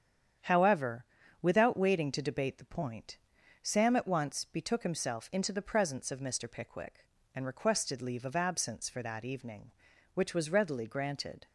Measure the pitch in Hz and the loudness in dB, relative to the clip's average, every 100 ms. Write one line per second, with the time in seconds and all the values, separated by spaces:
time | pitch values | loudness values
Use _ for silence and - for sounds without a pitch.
0 | _ _ _ _ - 180 190 185 127 117 | _ _ _ _ 4 6 8 6 2 -4
1 | - _ - _ 170 185 240 - 190 185 | -12 _ -20 _ 4 6 6 4 2 4
2 | 143 151 143 135 135 - - - 143 110 | 2 0 -2 -2 -4 -4 -10 -6 -6 -6
3 | - - _ _ _ _ - 208 233 247 | -14 -20 _ _ _ _ 0 2 4 4
4 | - 170 143 - - 165 - 233 180 160 | 2 0 0 -4 -6 -6 -2 -2 -2 -2
5 | 135 117 - 190 190 196 - 220 175 131 | -2 -4 -4 -2 -2 -4 0 0 2 -2
6 | - 131 135 - 117 - 110 - - _ | -6 -6 -4 -6 -8 -10 -10 -10 -12 _
7 | _ _ _ 131 131 - 220 214 - 127 | _ _ _ -6 -6 0 2 2 -2 -6
8 | 127 123 131 165 180 165 - 110 - 127 | -6 -6 -2 0 0 -2 -6 -6 -8 -6
9 | 113 110 120 131 117 104 107 _ _ _ | -6 -6 -6 -8 -10 -14 -18 _ _ _
10 | _ - 190 175 151 196 185 131 113 139 | _ -2 0 0 2 2 2 -2 -4 -4
11 | 139 143 - - - | -4 -4 -8 -12 -18